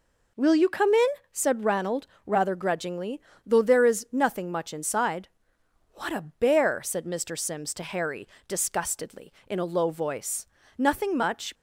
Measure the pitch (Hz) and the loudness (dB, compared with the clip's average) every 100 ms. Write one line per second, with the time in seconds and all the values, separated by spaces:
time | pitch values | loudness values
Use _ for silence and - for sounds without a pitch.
0 | _ _ _ - 285 320 370 - 403 440 | _ _ _ 0 4 6 4 4 4 6
1 | 494 587 _ - 285 240 214 196 190 254 | 4 0 _ -4 -2 0 0 0 0 -4
2 | - _ - 202 190 180 185 165 180 175 | -6 _ 0 2 2 0 -2 -2 -4 -6
3 | 190 285 _ _ - 226 214 247 240 214 | -8 -10 _ _ 2 4 6 6 6 2
4 | - 262 277 - 180 170 - 151 151 214 | -4 0 0 0 -6 -6 -6 -8 -4 -2
5 | 233 165 190 _ _ _ _ _ _ - | -2 -4 -10 _ _ _ _ _ _ -12
6 | - 277 156 _ 240 302 233 113 - 180 | -8 -8 -8 _ 4 4 4 0 -4 -6
7 | 165 175 - 160 - 156 151 - 160 185 | -6 -6 -6 -6 -6 -8 -10 -10 -8 -4
8 | 160 127 - - - 190 - 185 170 - | -4 -6 -14 -20 -8 -4 -2 -2 -4 -6
9 | - - - _ _ 190 175 175 170 160 | -8 -14 -20 _ _ -4 -2 0 0 0
10 | 151 135 - - - _ _ - 269 294 | -4 -4 -6 -8 -10 _ _ 0 0 0
11 | 403 311 170 226 - - | -2 0 -2 -4 -10 -12